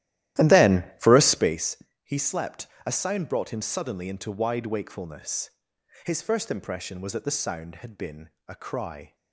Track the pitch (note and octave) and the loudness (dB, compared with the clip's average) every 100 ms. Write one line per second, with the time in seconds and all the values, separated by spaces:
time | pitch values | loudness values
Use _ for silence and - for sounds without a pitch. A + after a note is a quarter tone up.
0 | _ _ _ - D#3 F#3 A2 F#2 - - | _ _ _ 2 8 10 8 6 0 2
1 | A2+ B2+ - - F2+ E2+ - - _ _ | 8 8 8 2 0 0 -8 -10 _ _
2 | _ C#3+ - F3+ B2 - - _ - - | _ -6 -4 -6 -8 -10 -18 _ -6 -6
3 | F3+ G3+ C#3+ B2 F#2 A2 - - C#3 F#2+ | -4 -6 -4 -4 -4 -6 -6 -6 -6 -6
4 | F#2 F#2+ - G2 A2+ A#2+ A2+ G#2+ G2 - | -6 -8 -8 -4 -2 -2 -4 -6 -6 -10
5 | F2 D2+ - - - _ _ _ _ - | -12 -12 -10 -10 -10 _ _ _ _ -12
6 | - E3 - A3 - A2 - F#2 - F2+ | -6 -6 -4 -4 -4 -8 -6 -8 -8 -10
7 | G2 G#2+ - - - E2+ E2 D#2+ A#2+ G#2 | -8 -6 -6 -6 -6 -6 -10 -14 -16 -10
8 | F2 D2+ D#2 _ - F#2 - C3 F#2 D2+ | -10 -10 -18 _ -18 -16 -8 -8 -8 -12
9 | D#2 _ _ | -18 _ _